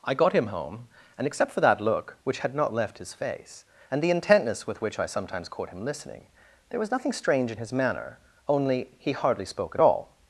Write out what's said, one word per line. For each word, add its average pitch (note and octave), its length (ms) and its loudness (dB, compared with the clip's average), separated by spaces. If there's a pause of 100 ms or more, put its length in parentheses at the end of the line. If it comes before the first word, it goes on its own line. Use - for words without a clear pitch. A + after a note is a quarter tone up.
I C3 100 -2
got E3+ 200 4
him D3 140 2
home, F#2+ 400 -8 (300)
and B2+ 100 -2
except - 240 0
for F#3+ 100 -2
that G#2+ 200 6
look, G#2 420 -2
which C3 160 -2
had C3 160 -4
not C#3 180 0
left A2 240 -2
his - 160 -12
face, - 520 -10 (260)
and C#3+ 100 0
the E3+ 80 2
intentness F3 560 4
with - 160 -4
which G#2+ 160 -2
I F2+ 80 0
sometimes F2+ 440 -6
caught - 200 -8
him F2+ 140 -10
listening, C3 380 -8 (480)
there A#3 100 -4
was G#3+ 120 -2
nothing C4 200 -2
strange C3 400 0
in G#2+ 60 -8
his A2+ 180 -8
manner; A2 460 -2 (280)
only C3+ 500 2
he D3 140 -4
hardly G#2+ 340 0
spoke - 280 -6
at D3 80 2
all. - 360 4 (140)